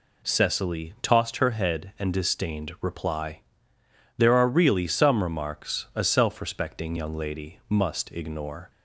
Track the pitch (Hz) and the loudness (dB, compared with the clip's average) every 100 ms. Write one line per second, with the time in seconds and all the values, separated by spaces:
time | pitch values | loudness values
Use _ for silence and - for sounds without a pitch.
0 | _ _ - - 95 - 92 82 80 - | _ _ -6 0 2 2 -2 -4 -8 -10
1 | - 117 117 - 127 110 92 80 90 _ | 4 4 4 0 0 2 0 -2 -6 _
2 | 98 92 90 - 85 76 76 82 90 - | -2 0 -2 -2 -4 -4 -8 -6 -6 -2
3 | 104 78 78 80 _ _ _ _ _ _ | -2 -2 -6 -10 _ _ _ _ _ _
4 | _ - 117 123 123 139 165 95 87 - | _ 2 4 6 4 4 4 4 0 2
5 | 147 117 90 80 73 76 - - - - | 4 4 0 -2 -4 -8 -8 -8 -6 -4
6 | 98 - 113 - 98 - 80 - 82 82 | 0 2 2 0 -10 -4 -6 -4 -6 -4
7 | 78 78 78 76 76 - _ 104 90 - | -4 -4 -4 -6 -10 -16 _ 2 2 -2
8 | - 85 78 78 73 78 92 _ | -8 -6 -6 -6 -6 -10 -14 _